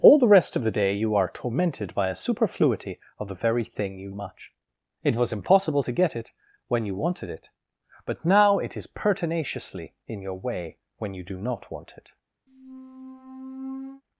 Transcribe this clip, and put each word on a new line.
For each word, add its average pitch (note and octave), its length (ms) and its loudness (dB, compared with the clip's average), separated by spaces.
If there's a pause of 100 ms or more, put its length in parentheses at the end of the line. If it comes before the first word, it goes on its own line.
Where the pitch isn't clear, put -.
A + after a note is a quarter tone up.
All C#4+ 140 12
the C4+ 100 4
rest G3+ 280 6
of B2+ 80 0
the A2 80 2
day G2 220 2
you G#2 220 0
are F#2+ 140 4
tormented C3+ 640 -4
by F#2+ 160 0
a F#2 60 -4
superfluity - 840 0 (200)
of G#2 80 -6
the G2 80 -6
very A#2 280 0
thing G2 360 -6
you G2 120 -10
much. G2+ 420 -12 (520)
It C3+ 100 2
was A#2 180 0
impossible C#3+ 520 2
to C3 100 -4
get E3 240 0
it - 160 -10 (360)
when A#2 180 0
you G2 80 -4
wanted A#2 340 -4
it; - 220 -10 (560)
but - 180 -6
now G3+ 320 4
it B2 220 -4
is - 80 -6
pertinaciously D#3+ 1040 -4 (140)
in G#2 160 -6
your F#2+ 160 -6
way G2 400 -6 (180)
when G2+ 160 -6
you F#2 100 -8
do F#2 140 -6
not G#2+ 340 -6
want - 280 -10
it. - 140 -20 (2000)